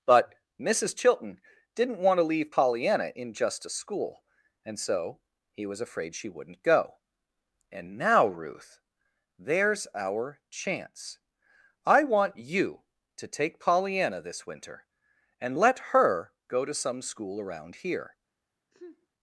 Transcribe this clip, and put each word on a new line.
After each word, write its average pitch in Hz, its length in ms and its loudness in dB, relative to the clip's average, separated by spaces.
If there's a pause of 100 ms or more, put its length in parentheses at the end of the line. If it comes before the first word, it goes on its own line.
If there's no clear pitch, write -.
But 120 300 6 (220)
Missus 208 360 -2
Chilton 233 460 0 (360)
didn't 233 240 -2
want 185 200 4
to 170 40 4
leave 156 300 0
Pollyanna 127 640 2
in 120 180 -10
just - 320 -2
a - 40 -12
school, - 540 -6 (420)
and 107 140 -10
so 98 400 -4 (320)
he 107 140 -8
was 101 160 -8
afraid 98 340 -8
she - 140 -10
wouldn't 80 340 -16
go. 156 320 4 (760)
And 92 260 -12
now, 180 300 4
Ruth, 82 520 -10 (580)
there's 196 580 0
our 107 540 -4
chance. - 680 -8 (680)
I 240 180 8
want 202 340 2
YOU 120 460 -2 (340)
to 110 100 -12
take 156 320 -4
Pollyanna 180 640 0
this 85 260 -12
winter, 76 380 -14 (560)
and 127 180 -4
let 240 220 4 (120)
her 110 420 2 (160)
go 127 160 0
to 147 100 -6
some 127 260 -4
school 104 400 -10
around 85 360 -10
here." 143 400 -8 (1080)